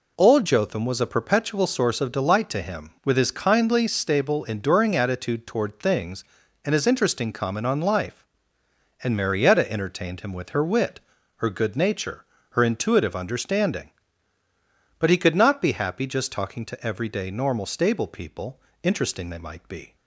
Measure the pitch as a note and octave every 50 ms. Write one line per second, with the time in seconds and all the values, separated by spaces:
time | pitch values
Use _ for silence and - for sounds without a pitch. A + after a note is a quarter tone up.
0 | _ _ _ - F3+ G#3+ C#4 D4 G3+ - C#3+ A2+ G#2 - - G#2+ A2+ B2 B2+ A#2
1 | B2 - - A#2+ - - G3 A3+ A3 - - G3 F#3+ F3 - - B2 A#2+ A2+ -
2 | D3 B2 A#2+ C#3 C3+ D3+ F#3 A3 A3 - - G2+ E2+ F#2+ F2+ D#2 D2+ E2 _ _
3 | _ C#3 B2+ B2+ B2+ - - - - F#3+ G#3+ A#3 A#3 A3 A#3+ A#3+ A#3 G#3+ - -
4 | - - D3+ C#3+ C3+ C#3 D3 D3+ - - A2+ G#2 G2+ C#3 E3 G3+ A3+ G#3+ F#3+ C#3
5 | B2 B2 B2+ B2 - - A#2 A2+ - - - A2+ G#2+ G2+ - _ - F#3+ F#3+ B2+
6 | E2 E2+ F#2 - - _ _ _ _ _ _ _ _ D3 D3+ D3+ D3 A#3+ C4 B3+
7 | - - - - B2 A2+ - - G#2 F#2+ F#2+ G#2+ A2+ B2+ C3+ D3 E3 G3 A3 G3+
8 | A2+ - - _ _ _ _ _ _ _ _ _ _ _ _ _ _ _ _ _
9 | - B2+ A2+ G2+ G2 F#2+ G2 F#2+ A2+ F3 G#3+ E3+ C3 - G#2 G#2 G2 F2+ - -
10 | G2 F2+ F2+ - - G2+ F#2 F2+ F2+ - - D3 D3+ E3 G#3 A#3 F#3+ - - -
11 | _ _ _ _ _ _ _ _ - A2 F#2 - A2+ G#2 G2 C3 F3 G3+ G#3 -
12 | - - - - _ _ _ _ _ _ - - B2 A#2 A#2 - - A3 A#3 G#3+
13 | B2+ F#2+ - F#2 F2+ F2+ A#2+ A#2+ - - G3 G#3 G#3+ F3+ G#2+ D#2 - - _ _
14 | _ _ _ _ _ _ _ _ _ _ _ _ _ _ _ _ _ _ _ _
15 | - D#3+ F3+ F3+ - E3 D#3 F3+ A3 C4+ C#4+ - - D3+ A#2 - G#2 F#2 - -
16 | C3 C3 - C3+ B2 - - - G2 - - A#2 A2 - - - - A#2 G#2 -
17 | A#2 G#2+ - G#2 F#2 F#2+ F#2+ A2+ C3+ C#3 B2+ A2 G2 - - - E3 G3+ A#3 E3+
18 | A2 - - - F2 D#2 _ - F#2 B2 - _ _ _ _ _ - - G#2+ -
19 | A2+ - - - F2+ F2 E2+ E2 E2 D#2+ D#2+ E2 _ _ F#2+ D#2+ C2+ - _ _
20 | _